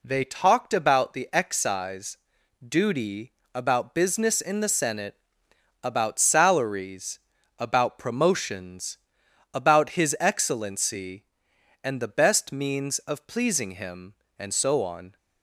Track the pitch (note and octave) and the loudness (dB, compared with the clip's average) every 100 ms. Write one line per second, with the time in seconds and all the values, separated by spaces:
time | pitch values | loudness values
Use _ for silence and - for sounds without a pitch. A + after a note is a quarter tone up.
0 | A#2+ C3+ C3 - F#3 B3 - G3+ D3 C3+ | -2 -2 -2 2 4 4 2 2 4 4
1 | B2 C3+ - E3 F#3 - A#2+ F#2+ F#2 F#2+ | 2 -6 -2 -2 -2 -4 -2 -2 -6 -10
2 | - - _ _ _ _ B2 D#3 G#3 D3 | -14 -16 _ _ _ _ -2 2 2 0
3 | G#2+ G2+ B2 _ _ B2+ B2+ B2 - E3 | -4 -6 -12 _ _ -4 0 0 0 0
4 | F#3 F3+ A3 A3 - G#3 G#3 - A#2+ G#2+ | 0 0 0 -2 -4 -2 -2 0 -2 -4
5 | G2+ _ _ _ _ _ _ _ B2+ A#2+ | -8 _ _ _ _ _ _ _ -4 0
6 | A2 - - D#3 F3 F3 A2+ G2+ F#2+ F#2 | -2 2 4 6 6 4 2 -4 -6 -10
7 | - - _ _ _ _ A#2+ B2+ A#2+ - | -14 -14 _ _ _ _ 0 2 2 -2
8 | B2+ A#2+ E3+ G3 - G2 F#2 F2+ - - | -8 2 2 2 -4 -10 -12 -12 -12 -12
9 | _ _ _ _ _ C3+ C#3 D3+ D3+ F3 | _ _ _ _ _ 0 6 6 4 0
10 | D#3 D3+ F3+ - - B2 G#2 G2 - G#2 | -2 2 0 0 -4 -2 -4 -4 -4 -4
11 | F#2 F#2+ _ _ _ _ _ _ C3 C3+ | -10 -12 _ _ _ _ _ _ -8 -6
12 | A2+ - E3 G#3+ - C#3 C#3+ C#3 C#3 - | -4 4 4 4 -2 -6 -4 -4 -4 -6
13 | - D3 - A3+ A#3+ D#3 G2+ F#2 F#2+ F2+ | -6 -10 -6 -2 0 -2 -4 -8 -12 -12
14 | F#2 _ _ - G2+ - C3+ C#3+ F#2+ F2 | -16 _ _ -14 -6 -2 0 0 -2 -8
15 | F2+ _ _ _ | -16 _ _ _